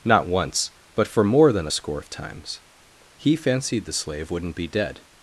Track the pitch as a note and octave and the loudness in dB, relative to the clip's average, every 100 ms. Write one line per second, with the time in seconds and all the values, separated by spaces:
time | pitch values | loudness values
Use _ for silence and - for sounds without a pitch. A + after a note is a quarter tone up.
0 | A#2 G#2+ F2+ F#2 - - - - - - | 6 4 4 0 0 -4 -6 -10 -8 -2
1 | G#2+ A#2 G#2 C3 D#3 G2+ D2+ - - D2 | 0 2 4 6 6 4 -2 -6 -6 -8
2 | - - - D2 - - _ _ _ _ | -8 -12 -12 -14 -14 -16 _ _ _ _
3 | - - C#3 D#3 C#3 B2+ C3+ A2+ E2+ - | -20 -4 0 2 2 0 -2 -4 -4 -8
4 | - D2+ D#2 E2+ F2 E2 E2 G#2 F#2 - | -6 -8 -6 -4 -4 -6 -4 -2 -4 -8
5 | - _ | -20 _